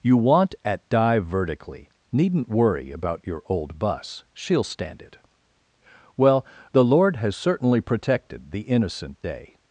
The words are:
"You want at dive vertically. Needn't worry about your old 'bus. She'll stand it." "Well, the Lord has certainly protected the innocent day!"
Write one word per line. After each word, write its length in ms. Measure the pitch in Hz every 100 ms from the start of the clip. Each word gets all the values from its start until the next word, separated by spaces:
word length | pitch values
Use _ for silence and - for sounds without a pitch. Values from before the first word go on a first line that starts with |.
"You 160 | 120 123
want 380 | 117 160 190 -
at 260 | 107 95 _
dive 360 | 117 113 117
vertically. 640 | 82 95 87 76 - 67 - _ _
Needn't 380 | 120 190 180 120
worry 420 | 110 117 78 67
about 360 | 76 87 85 -
your 160 | 80 -
old 320 | 92 73 76
'bus. 440 | 107 - - - _
She'll 300 | - - 165
stand 380 | - - 80 -
it." 160 | - - _ _ _ _ _ _ _ - _ -
"Well, 280 | 135 135 - - -
the 120 | 135
Lord 320 | 123 147 196 139
has 180 | 104
certainly 460 | - 175 180 123 120
protected 680 | - 113 - 127 _ - 67
the 100 | 98
innocent 600 | 104 123 95 - 73 69
day!" 360 | 92 64 - _ _